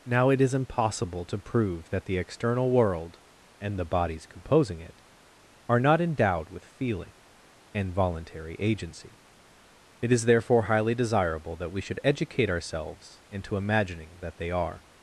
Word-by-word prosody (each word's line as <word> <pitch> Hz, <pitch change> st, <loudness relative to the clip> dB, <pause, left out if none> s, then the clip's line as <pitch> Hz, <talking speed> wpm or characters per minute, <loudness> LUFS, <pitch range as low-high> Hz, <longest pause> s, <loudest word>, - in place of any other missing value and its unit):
Now 125 Hz, +1 st, +4 dB
it 135 Hz, 0 st, +4 dB
is 135 Hz, 0 st, +4 dB
impossible 110 Hz, -9 st, -2 dB
to 110 Hz, -, -6 dB
prove 100 Hz, -6 st, -2 dB
that 95 Hz, -, -4 dB
the 95 Hz, -2 st, -2 dB
external 120 Hz, +7 st, -1 dB
world, 95 Hz, -9 st, +2 dB, 0.4 s
and 100 Hz, 0 st, -5 dB
the 90 Hz, -, -3 dB
bodies 80 Hz, -1 st, -2 dB
composing 120 Hz, -, +1 dB
it, 80 Hz, +1 st, -18 dB, 0.7 s
are 120 Hz, 0 st, +6 dB
not 150 Hz, +6 st, +6 dB
endowed 110 Hz, -, +1 dB
with 90 Hz, -1 st, -15 dB
feeling, 125 Hz, -5 st, -6 dB, 0.6 s
and 95 Hz, -3 st, -3 dB
voluntary 80 Hz, -3 st, -3 dB
agency. 100 Hz, -5 st, -4 dB, 0.8 s
It 120 Hz, +1 st, +2 dB
is 120 Hz, -2 st, +4 dB
therefore 115 Hz, 0 st, +5 dB
highly 110 Hz, +1 st, +2 dB
desirable 85 Hz, -9 st, 0 dB
that 90 Hz, +2 st, -7 dB
we 95 Hz, -, -4 dB
should -, -, -7 dB
educate 145 Hz, -, +2 dB
ourselves 85 Hz, -3 st, -6 dB
into 100 Hz, +1 st, -6 dB
imagining 90 Hz, -5 st, -1 dB
that 85 Hz, -2 st, -10 dB
they 85 Hz, +1 st, -5 dB
are. 90 Hz, -1 st, -3 dB
100 Hz, 150 wpm, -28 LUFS, 85-120 Hz, 0.8 s, are